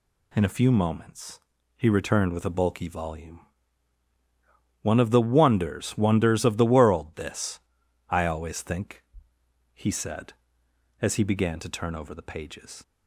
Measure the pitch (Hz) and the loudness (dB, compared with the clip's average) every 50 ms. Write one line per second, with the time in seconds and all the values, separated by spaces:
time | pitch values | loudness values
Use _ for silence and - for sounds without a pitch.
0 | _ _ _ _ _ _ - 113 104 98 - - 123 131 127 104 90 82 80 80 | _ _ _ _ _ _ 0 0 0 0 2 2 2 4 4 2 2 0 -4 -8
1 | - - _ - - - - _ _ _ _ _ _ _ _ _ - 117 104 98 | -12 -20 _ -20 -20 -20 -20 _ _ _ _ _ _ _ _ _ 2 2 2 2
2 | 90 - 110 107 98 90 87 85 - 95 85 92 90 87 - - 90 85 82 82 | 2 2 2 2 2 0 -2 -4 -6 -4 -2 0 -2 -2 -2 -6 -12 -10 -10 -10
3 | 80 80 80 80 78 80 82 85 _ _ _ _ _ _ _ _ _ _ _ _ | -10 -10 -10 -12 -16 -20 -20 -20 _ _ _ _ _ _ _ _ _ _ _ _
4 | _ _ _ _ _ _ _ _ _ _ _ _ _ _ _ _ - 107 107 123 | _ _ _ _ _ _ _ _ _ _ _ _ _ _ _ _ 0 2 4 4
5 | 123 110 120 123 117 113 120 151 160 135 113 95 87 76 76 78 - - - - | 4 4 4 2 4 4 4 4 6 6 4 2 0 -4 -8 -10 -12 -10 -4 0
6 | 107 107 110 110 113 113 113 107 - 120 104 107 120 113 123 131 123 110 92 80 | 2 4 4 4 4 4 2 2 0 0 2 2 2 4 6 6 6 6 4 0
7 | 78 78 _ - - 78 - - - - - - _ _ _ _ _ _ _ _ | -4 -10 _ -12 -12 -12 -10 -10 -12 -12 -12 -16 _ _ _ _ _ _ _ _
8 | _ _ 87 90 87 85 80 78 82 82 82 - - - 87 90 104 _ - - | _ _ -2 0 0 0 -2 -4 -8 -10 -10 -12 -8 -8 -6 -8 -8 _ -16 -20
9 | _ _ _ - _ _ _ _ _ _ _ _ _ _ _ _ - 107 95 - | _ _ _ -20 _ _ _ _ _ _ _ _ _ _ _ _ -6 -6 -4 -4
10 | - 85 78 80 - - - _ _ _ _ _ _ _ _ _ _ _ _ _ | -8 -10 -12 -12 -14 -18 -20 _ _ _ _ _ _ _ _ _ _ _ _ _
11 | - 101 - - 107 95 101 95 95 85 80 85 - 92 - - - 85 82 80 | -4 -2 0 0 -2 -2 0 -2 -2 -4 -4 -8 -12 -14 -10 -8 -8 -8 -8 -10
12 | 78 80 78 78 - - - 82 78 73 - - - - - - - _ _ _ | -12 -14 -16 -16 -16 -14 -14 -14 -14 -14 -16 -20 -20 -20 -20 -20 -20 _ _ _
13 | _ | _